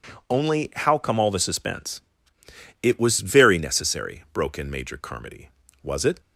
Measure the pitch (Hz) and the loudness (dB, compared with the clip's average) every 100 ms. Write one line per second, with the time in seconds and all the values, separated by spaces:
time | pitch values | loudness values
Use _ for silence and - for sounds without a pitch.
0 | - - _ 127 156 156 - - 147 151 | -20 -20 _ 0 2 0 -2 -2 2 2
1 | - 113 107 98 - 101 101 95 - - | 2 0 2 0 -2 -4 -6 -10 -12 -14
2 | _ _ _ _ - - - _ 123 120 | _ _ _ _ -20 -20 -20 _ 0 2
3 | 117 - 98 139 123 87 73 - - - | 0 0 4 8 8 6 0 -4 -2 -6
4 | 50 80 _ - 71 - 69 69 62 - | -8 -14 _ -4 -4 -4 -8 -8 -10 -14
5 | - 58 57 - - _ _ _ - 71 | -12 -12 -14 -18 -20 _ _ _ -8 -2
6 | 131 180 _ | -2 -2 _